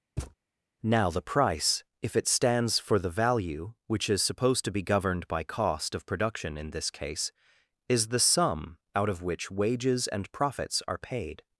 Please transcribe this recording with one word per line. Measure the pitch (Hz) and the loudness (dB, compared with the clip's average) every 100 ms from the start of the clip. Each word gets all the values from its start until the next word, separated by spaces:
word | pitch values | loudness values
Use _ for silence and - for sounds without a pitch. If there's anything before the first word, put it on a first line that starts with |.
| _ - - _ _ _ _ _ | _ -8 -8 _ _ _ _ _
Now, | 110 113 92 | 2 4 4
the | 85 | 0
price, | - 143 120 78 - - - _ | 0 2 2 2 0 -2 -6 _
if | 117 113 | -2 0
it | - | 2
stands | - 131 120 117 - | 2 2 2 2 -2
for | - 107 | 2 2
the | 90 | 2
value | 85 117 123 87 73 92 - - | 0 2 2 0 -6 -8 -14 -4
(which | 110 - | -2 2
is | 98 | 2
supposed | - 95 127 131 | 2 2 2 2
to | - | 0
be | 101 | -4
governed | 87 101 92 90 85 | 2 2 2 -2 -2
by | 82 | -4
cost | 78 - 101 78 - | -4 0 0 0 -4
of | 87 - | -8 -6
production | 90 110 - 82 76 | -2 -2 -2 -8 -8
in | 78 | -8
this | 78 - | -6 -8
case), | - 73 80 - _ _ _ _ _ - | -6 -8 -6 -8 _ _ _ _ _ -2
is | 123 110 | 0 2
the | 120 | 2
sum | - - 165 78 76 80 _ | 4 4 2 0 -6 -12 _
out | 98 104 | -2 0
of | 90 | 0
which | 90 82 - | -2 -4 -4
wages | 95 104 123 127 127 123 | 0 0 2 0 0 -2
and | 101 92 | -4 -6
profits | - 143 - - - - | -2 -2 -2 -4 -4 -4
are | - | -6
paid. | - 123 78 76 _ | -6 -6 -6 -10 _